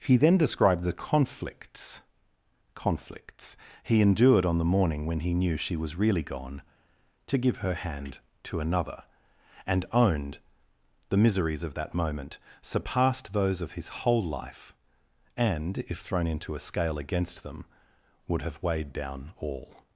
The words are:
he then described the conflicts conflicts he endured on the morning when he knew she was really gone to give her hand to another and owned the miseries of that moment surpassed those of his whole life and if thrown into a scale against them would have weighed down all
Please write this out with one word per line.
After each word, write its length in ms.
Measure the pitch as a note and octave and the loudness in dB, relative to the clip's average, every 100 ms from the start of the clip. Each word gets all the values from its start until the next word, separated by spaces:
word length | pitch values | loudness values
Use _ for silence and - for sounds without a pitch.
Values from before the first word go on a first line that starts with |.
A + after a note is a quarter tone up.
he 160 | - B2 | 4 6
then 180 | D3+ | 6
described 480 | F#3 D#3 - G2+ F2 | 6 2 4 4 4
the 100 | F2 | 0
conflicts 1080 | - - D3+ C3+ - D#2 - - - - - _ _ _ _ _ _ _ | -4 0 2 0 -4 -12 -12 -18 -14 -12 -14 _ _ _ _ _ _ _
conflicts 800 | - G#2 E2 - - - - - - - - | -4 -2 -2 -6 -18 -18 -16 -16 -16 -20 -20
he 180 | - A2 | 2 6
endured 460 | G#2 F#2+ B2+ G#2+ F2 | 6 6 6 6 4
on 100 | E2 | 2
the 140 | E2 | 2
morning 340 | F#2+ F2+ D2+ | 2 2 0
when 140 | D#2 E2 | -2 -2
he 160 | F2 | 0
knew 220 | F2 F2+ D#2+ | 0 0 0
she 180 | - | -2
was 240 | E2 D#2+ D#2+ | -4 -4 0
really 240 | G#2+ F2+ | 0 0
gone 400 | D2 C2+ C2 C#2 - _ _ _ _ _ - | -2 -8 -8 -12 -14 _ _ _ _ _ -4
to 100 | C3 | 0
give 200 | B2+ G#2 | 0 0
her 180 | G2 | -2
hand 440 | F2 E2+ C#2+ C#2 - _ _ | -2 -4 -8 -10 -12 _ _
to 180 | - E2 | -8 -4
another 440 | D#2 F2 E2 - - _ _ _ _ - - | 0 0 0 -8 -18 _ _ _ _ -14 -2
and 180 | F#2+ F2 | 0 2
owned 480 | B2 A2+ D2+ C#2+ - _ _ _ _ _ _ _ | 2 4 2 -4 -10 _ _ _ _ _ _ _
the 120 | G2 | 4
miseries 420 | A2+ F#2+ D#2+ D#2 | 6 4 0 -2
of 120 | E2 | -6
that 180 | C#2+ D2+ | -6 -4
moment 460 | F2 D#2+ D2 C#2 - _ - | 0 0 -2 -8 -14 _ -18
surpassed 680 | - - - B2+ B2+ B2 - | -4 -4 -2 0 2 0 -4
those 280 | G#2 G2 F2+ | 0 0 0
of 120 | E2 | -4
his 160 | - - - | -8 -10 -2
whole 220 | B2 A#2 | 0 2
life 500 | F2+ C#2+ - - - _ _ _ _ _ _ - | 0 -6 -8 -16 -20 _ _ _ _ _ _ -2
and 400 | A#2 D#2+ D#2+ G#2+ - | 0 0 -4 -6 -6
if 120 | - | -10
thrown 260 | - F#2 | -2 0
into 300 | E2 D#2 - | 0 -2 -4
a 40 | D2+ | -8
scale 380 | - F#2+ E2 D2+ | -6 -2 -2 -2
against 460 | C#2+ F2+ F2 - | -2 -2 -2 -6
them 220 | D2+ D#2 - _ _ _ _ _ - | -12 -12 -16 _ _ _ _ _ -4
would 140 | E2 | -2
have 220 | D2+ D2+ | -2 -4
weighed 280 | F2 D#2+ D2 | -2 -2 -4
down 420 | C#2 C#2 C#2 C#2+ - | -6 -6 -8 -12 -8
all 460 | D2+ C2+ B1 - _ | -6 -6 -10 -20 _